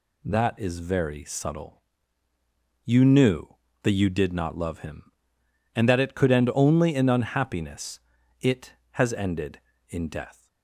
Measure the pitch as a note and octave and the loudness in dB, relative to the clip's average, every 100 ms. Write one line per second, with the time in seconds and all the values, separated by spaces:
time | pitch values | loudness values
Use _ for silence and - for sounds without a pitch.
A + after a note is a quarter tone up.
0 | _ _ - G#2 A#2 - F#2 F2 E2+ F#2+ | _ _ -6 -2 -2 -4 -10 -8 -4 -4
1 | D#2 D2 D2 - D#2 D2+ D#2+ _ _ _ | -4 -8 -14 -10 -10 -10 -16 _ _ _
2 | _ _ _ _ _ _ _ _ - A#2+ | _ _ _ _ _ _ _ _ 0 4
3 | C3 C#3 B2 E2 - _ _ _ A#2 G2 | 6 6 6 2 -8 _ _ _ -2 2
4 | G2+ F#2+ F#2 F2 E2 D#2+ E2 D#2 D#2+ D2+ | 0 2 -2 -2 -6 -6 -8 -8 -14 -16
5 | _ _ _ _ _ _ _ A2 A#2 B2+ | _ _ _ _ _ _ _ 0 2 2
6 | C3+ - C3+ B2 B2 C3+ C#3+ E3 E3+ C3+ | 0 0 2 4 2 4 4 4 2 2
7 | C3 B2 A2 C#3+ B2+ F2+ D2+ D2 - - | 0 0 -2 -4 -4 -6 -8 -12 -16 -16
8 | _ _ _ _ B2+ B2+ - _ _ - | _ _ _ _ -4 -4 -10 _ _ -2
9 | B2 G2+ G2 E2 D2 - _ _ _ F2 | -2 -2 -4 -4 -8 -14 _ _ _ -8
10 | D#2+ D#2+ C2 _ _ _ | -8 -8 -12 _ _ _